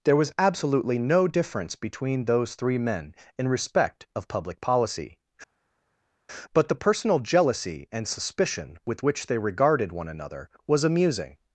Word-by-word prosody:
There 145 Hz, -, +6 dB
was 150 Hz, 0 st, +2 dB
absolutely 150 Hz, -10 st, +2 dB
no 170 Hz, +10 st, +4 dB
difference 170 Hz, -1 st, -2 dB
between 130 Hz, +3 st, -4 dB
those 120 Hz, 0 st, +1 dB
three 125 Hz, 0 st, -1 dB
men 95 Hz, -11 st, -4 dB, 0.2 s
in 130 Hz, 0 st, -1 dB
respect 130 Hz, -2 st, 0 dB
of -, -, -7 dB
public -, -, -7 dB
policy, 125 Hz, -3 st, -1 dB, 1.4 s
but 155 Hz, -1 st, +5 dB
the -, -, +1 dB
personal 210 Hz, -2 st, +2 dB
jealousy 105 Hz, -, +1 dB
and 115 Hz, 0 st, -6 dB
suspicion 100 Hz, -5 st, -2 dB
with 115 Hz, +1 st, -5 dB
which 145 Hz, +1 st, 0 dB
they 120 Hz, -, -1 dB
regarded 110 Hz, -, +2 dB
one 85 Hz, -1 st, -8 dB
another 80 Hz, -2 st, -11 dB, 0.2 s
was 150 Hz, +1 st, +4 dB
amusing. 165 Hz, -, +1 dB
125 Hz, 145 wpm, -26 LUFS, 110-155 Hz, 1.4 s, There